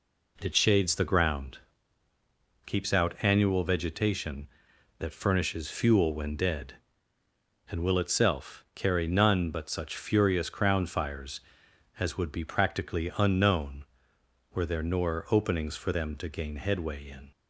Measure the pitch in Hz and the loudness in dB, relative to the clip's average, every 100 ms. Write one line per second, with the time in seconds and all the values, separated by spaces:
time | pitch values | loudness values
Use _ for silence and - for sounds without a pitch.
0 | _ _ _ - 92 - - 101 87 - | _ _ _ -6 -2 2 4 4 2 0
1 | 87 90 80 73 65 - _ _ _ _ | 2 4 4 2 -8 -14 _ _ _ _
2 | _ _ _ _ _ _ - 101 - 95 | _ _ _ _ _ _ -4 -4 2 2
3 | 87 - 104 101 101 92 82 92 87 - | 2 0 2 4 4 2 0 0 -2 -2
4 | 107 92 80 69 71 _ _ _ _ _ | -2 -2 -6 -8 -12 _ _ _ _ _
5 | 82 - 104 92 85 85 78 - 117 107 | -10 -2 2 2 0 -4 -8 0 4 6
6 | 82 76 76 76 92 78 - - _ _ | 4 0 -4 -2 -2 -2 -8 -18 _ _
7 | _ _ _ _ _ _ - 87 87 92 | _ _ _ _ _ _ -8 -2 0 0
8 | 87 - 110 69 - - _ - 98 90 | 0 2 2 2 -8 -20 _ -4 0 0
9 | 82 92 107 95 85 80 76 - 78 - | 0 4 4 4 0 -4 -6 -8 -8 -10
10 | - 104 101 90 85 - 101 98 87 - | 0 2 4 2 -2 0 2 2 0 -2
11 | 73 69 67 - _ _ _ _ _ - | -4 -6 -12 -14 _ _ _ _ _ -6
12 | 87 - 82 90 80 - 98 - - 87 | -4 -2 -6 -6 -4 0 0 0 -4 -4
13 | 85 - 101 92 101 87 71 69 - _ | -4 0 2 4 4 2 -2 -10 -16 _
14 | _ _ _ _ _ - 82 82 82 90 | _ _ _ _ _ -4 -2 -2 -2 0
15 | 87 82 - 107 104 85 78 - - 85 | 0 -2 2 2 2 -2 -4 -6 -4 -2
16 | 78 73 85 85 76 76 87 95 78 73 | -4 -6 -8 -6 -6 -6 -4 -2 -4 -8
17 | 71 69 71 _ | -12 -16 -18 _